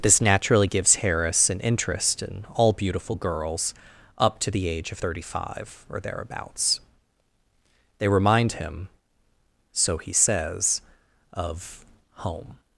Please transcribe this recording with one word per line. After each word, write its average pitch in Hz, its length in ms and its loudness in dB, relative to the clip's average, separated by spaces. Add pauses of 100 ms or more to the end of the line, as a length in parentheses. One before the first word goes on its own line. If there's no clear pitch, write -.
This 107 200 6
naturally 101 460 4
gives 95 280 4
Harris 82 540 0
an 92 100 -4
interest - 640 -2
in 98 220 -12 (100)
all 113 180 6
beautiful 92 420 -4
girls 80 580 -4 (440)
up 113 220 2
to - 120 -4
the 95 160 -2
age 82 240 -4
of 92 80 -14
thirty 85 240 -6
five - 680 -10
or - 100 -10
thereabouts; - 800 -6 (1200)
they 104 80 2
remind 101 460 6
him, 80 340 -8 (840)
so - 240 0
he 95 160 -10
says, 87 680 0 (520)
of 85 520 -10 (280)
home. - 460 -8 (180)